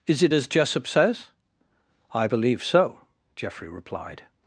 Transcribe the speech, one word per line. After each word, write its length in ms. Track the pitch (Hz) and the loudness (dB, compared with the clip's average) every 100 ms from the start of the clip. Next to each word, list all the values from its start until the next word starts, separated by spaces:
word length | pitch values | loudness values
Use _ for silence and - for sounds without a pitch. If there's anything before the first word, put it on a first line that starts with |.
| - | -2
"Is 160 | 147 | 2
it 100 | 170 | 4
as 160 | 151 127 | 2 2
Jessop 400 | 165 143 - - | 0 0 -2 0
says?" 400 | 156 190 240 - _ _ _ _ _ _ _ _ | 2 2 0 -12 _ _ _ _ _ _ _ _
"I 120 | 110 | -2
believe 380 | 110 117 117 117 | 0 0 0 0
so," 380 | - 175 185 - _ _ _ | 2 2 2 -4 _ _ _
Geoffrey 340 | - 101 - 82 | -12 -12 -12 -14
replied. 600 | 87 - 92 80 - _ _ | -14 -12 -12 -12 -18 _ _